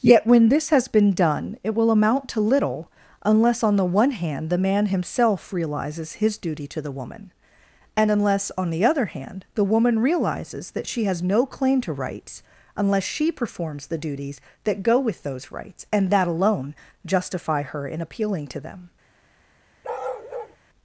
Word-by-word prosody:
Yet 240 -3 +8
when 230 -1 +8
this 300 +3 +2
has 270 -5 +4
been 205 -4 +4
done 170 -5 0
it 220 +2 -2
will 225 0 +3
amount 225 +5 +3
to 215 - -1
little 260 +7 0 0.3
unless 225 +3 +4
on 215 -3 +3
the 195 -2 +3
one 210 +9 +3
hand 160 - -5
the 180 - +1
man 195 +3 +2
himself 200 +1 0
realizes 160 -2 -5
his 215 0 0
duty 155 -6 -6
to 155 - -7
the 145 -1 -7
woman, 175 - -11 0.7
and 215 0 +4
unless 205 -1 +2
on 185 -2 -1
the 165 +6 0
other 270 -4 +3
hand 170 +5 -11
the 205 - +2
woman 225 +3 +3
realizes 295 +10 -1
that - - -6
she 235 - -2
has 185 -4 -1
no 200 +8 +2
claim 265 0 0
to - - -6
rights - - -8 0.4
unless 200 -1 +1
she 305 +11 -1
performs 170 - -6
the 165 - -4
duties 140 -3 -7 0.2
that 205 -2 -2
go 230 +3 +5
with 225 -9 -4
those 135 -1 -8
rights 185 - -13
and 200 -3 +1
that 190 -3 +3
alone 170 -5 0 0.3
justify 180 -5 -1
her 145 0 -7
in 160 +4 -7
appealing 190 -2 -4
to 130 - -9
them. 175 +3 -15
200 Hz, 175 wpm, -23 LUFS, 165-225 Hz, 0.7 s, Yet